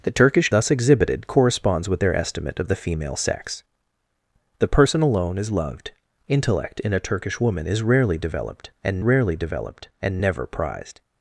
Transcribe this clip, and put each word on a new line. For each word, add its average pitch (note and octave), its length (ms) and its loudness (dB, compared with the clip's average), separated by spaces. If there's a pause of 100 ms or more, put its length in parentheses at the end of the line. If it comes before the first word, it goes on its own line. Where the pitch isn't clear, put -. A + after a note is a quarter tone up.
The - 80 0
Turkish C3+ 380 4
thus G#2+ 220 2
exhibited B2 580 2
corresponds G2 600 2
with F#2 120 -2
their F#2 140 2
estimate D#2+ 440 -4
of E2 80 -4
the - 80 -2
female D2+ 400 -4
sex. - 480 -6 (960)
The G#2 80 2
person D3 340 4
alone F#2+ 380 0
is G#2+ 140 -4
loved; D#2+ 400 -4 (340)
intellect B2 540 -2
in G#2 120 -2
a F#2+ 60 0
Turkish - 400 -6
woman F2+ 280 0
is G#2 160 -2
rarely A2 360 2
developed D#2 540 -8 (100)
and F#2+ 220 -2
rarely A2+ 360 2
developed D2 540 -8 (100)
and G2 220 -2
never F2 240 0
prized. - 560 -6 (180)